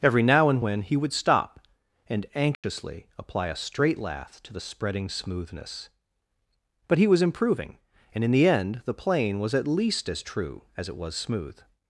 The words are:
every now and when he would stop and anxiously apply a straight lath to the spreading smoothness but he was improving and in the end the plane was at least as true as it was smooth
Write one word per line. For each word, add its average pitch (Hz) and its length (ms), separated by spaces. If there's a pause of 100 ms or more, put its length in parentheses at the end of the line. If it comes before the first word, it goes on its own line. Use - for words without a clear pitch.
every 120 200
now 147 260
and 127 140
when 104 220
he 113 120
would 143 160
stop - 560 (400)
and 107 260
anxiously 107 840
apply 90 300
a 80 80
straight - 440
lath 73 460
to - 100
the 98 80
spreading 98 480
smoothness 87 800 (960)
but 165 120
he 214 80
was 180 160
improving 170 560 (340)
and 110 100
in 117 80
the 139 140
end 117 380
the 120 100
plane 113 460
was 110 140
at 135 140
least 190 420
as 85 120
true 71 420 (120)
as 92 140
it - 80
was 82 180
smooth 90 440 (300)